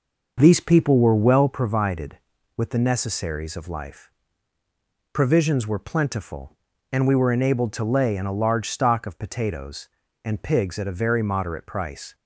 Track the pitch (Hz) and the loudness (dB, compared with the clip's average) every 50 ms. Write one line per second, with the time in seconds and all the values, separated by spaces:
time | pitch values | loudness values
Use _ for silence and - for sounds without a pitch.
0 | _ _ _ _ _ _ _ - 135 170 175 - - - 170 170 160 147 139 123 | _ _ _ _ _ _ _ 6 8 8 8 6 4 4 4 4 6 4 4 4
1 | 120 117 113 107 104 120 127 139 143 135 - - 127 104 107 110 104 98 90 82 | 6 4 4 4 4 4 4 4 4 2 0 -4 -4 -2 0 0 0 -2 -2 -4
2 | 73 69 - _ _ _ _ _ _ _ _ - 117 - - 117 120 127 127 117 | -8 -10 -12 _ _ _ _ _ _ _ _ -6 -6 -2 0 0 0 0 0 -2
3 | - 113 - - - 82 78 76 80 80 - 85 78 90 82 76 71 71 - - | -4 -6 -6 -6 -6 -6 -6 -6 -8 -8 -10 -10 -10 -8 -10 -10 -10 -12 -16 -20
4 | - _ _ _ _ _ _ _ _ _ _ _ _ _ _ _ _ _ _ _ | -20 _ _ _ _ _ _ _ _ _ _ _ _ _ _ _ _ _ _ _
5 | _ _ _ - 139 123 147 170 151 156 151 131 110 107 107 98 _ - - 165 | _ _ _ -2 0 2 4 2 2 2 0 -2 -2 -2 -6 -6 _ -4 -2 -2
6 | 151 139 - 110 - - 78 69 67 - _ _ _ _ _ _ _ _ - 131 | -2 -2 -4 -8 -8 -8 -12 -12 -12 -16 _ _ _ _ _ _ _ _ -2 0
7 | 131 131 135 131 127 123 120 120 131 135 135 120 123 110 - - 113 110 123 135 | 2 2 4 4 2 2 2 2 0 0 0 0 -2 -4 -2 -4 -4 0 0 0
8 | 131 117 104 92 95 101 98 101 110 110 113 117 107 - - - 135 120 120 110 | 0 0 0 -2 -4 -4 -2 -2 0 0 0 0 -2 -6 -4 0 2 2 2 0
9 | - 101 - _ 110 - - 123 113 104 85 71 67 69 71 - - _ _ _ | -4 -10 -10 _ -12 -10 -6 -4 -4 -4 -4 -6 -10 -12 -14 -16 -18 _ _ _
10 | _ _ _ _ _ 107 110 - - - 156 127 101 92 - - 98 98 92 90 | _ _ _ _ _ -6 -6 -6 -2 -2 0 0 0 -2 -4 -6 -6 -6 -4 -4
11 | 117 117 120 117 107 101 98 95 92 85 82 - _ - - 101 87 76 71 - | -2 0 0 0 0 -2 -2 -2 -4 -4 -8 -8 _ -8 -8 -6 -6 -6 -10 -14
12 | - - _ _ _ | -18 -20 _ _ _